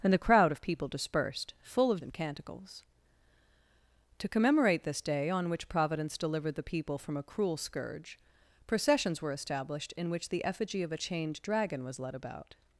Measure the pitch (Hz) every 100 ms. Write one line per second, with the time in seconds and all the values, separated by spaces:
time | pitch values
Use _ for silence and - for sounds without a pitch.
0 | 196 185 - 226 170 147 - 165 147 139
1 | - 156 - - - - - - 254 190
2 | 143 - 156 143 - 170 190 - _ _
3 | _ _ _ _ _ _ _ _ _ _
4 | _ _ 202 220 240 302 233 170 156 139
5 | - 143 147 185 175 170 - 170 156 156
6 | 156 - 160 156 156 147 - 165 151 143
7 | - 143 143 - 196 156 - 147 120 151
8 | 160 - _ _ _ _ - 220 - 285
9 | 190 160 156 139 - 139 135 147 - -
10 | 170 170 - 175 - 185 214 196 165 156
11 | - 170 156 151 - 214 202 139 127 131
12 | 131 131 123 - - - _